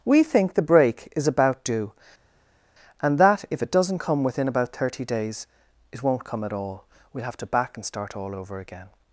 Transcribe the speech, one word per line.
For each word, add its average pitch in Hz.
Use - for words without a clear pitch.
"We 294
think 196
the 190
break 151
is 147
about 135
due, 110
and 143
that 196
if 151
it -
doesn't 185
come 147
within 131
about 123
thirty 127
days 110
it 123
won't 131
come 110
at 104
all 98
we'll 120
have 123
to 117
back 123
and 110
start 104
all 98
over 95
again." 92